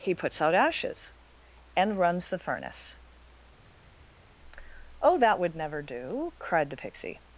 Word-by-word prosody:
He 185 -2 -1
puts 170 -1 +2
out 155 +3 +4
ashes 335 - +2 0.6
and 195 +4 +3
runs 180 -1 +2
the 185 - -4
furnace." 65 - -2 2.0
"Oh, 325 +5 +5
that 220 -4 +6
would 175 -2 -2
never 155 -2 -6
do," 145 - -7
cried - - 0
the - - -9
Pixie. - - -7
180 Hz, 130 wpm, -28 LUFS, 155-240 Hz, 2.0 s, that